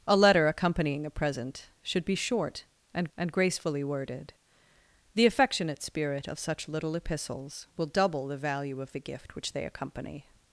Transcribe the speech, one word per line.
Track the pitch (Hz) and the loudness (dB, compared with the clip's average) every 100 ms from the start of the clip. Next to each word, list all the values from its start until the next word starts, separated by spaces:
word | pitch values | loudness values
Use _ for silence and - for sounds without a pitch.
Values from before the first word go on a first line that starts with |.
| - | 4
A | |
letter | 196 202 180 151 | 8 8 8 4
accompanying | - 175 175 151 143 | 2 0 2 0 -2
a | 151 | -6
present, | - 151 131 127 - - _ | -2 -2 -2 -8 -10 -18 _
should | - 185 | -4 -2
be | 175 | 0
short | 190 - 233 147 - - _ _ | -2 0 -2 -2 -6 -18 _ _
and | 165 175 - | -4 -4 -4
and | 175 | -2
gracefully | 185 185 - 165 143 | 2 2 0 -4 -4
worded. | 139 139 135 127 147 _ _ _ _ _ _ _ _ 220 | -2 -4 -6 -8 -12 _ _ _ _ _ _ _ _ 4
The | 233 | 6
affectionate | - 262 - 165 143 | 6 2 2 -2 -4
spirit | - 156 147 139 - | -6 -4 -2 -2 -6
of | 151 | -6
such | - 151 - | -4 -4 -4
little | 156 160 165 | -4 -2 -4
epistles | - 156 - 131 143 - - - | -4 -4 -4 -8 -10 -14 -14 -6
will | 160 | 0
double | 190 190 151 139 | 2 2 2 -4
the | 139 | -4
value | 143 139 143 131 | -4 -2 -4 -6
of | 135 | -8
the | 139 | -8
gift | - 131 - - | -8 -10 -10 -10
which | - | -8
they | - | -6
accompany. | - - 139 - - 151 - _ _ | -8 -8 -10 -8 -10 -12 -18 _ _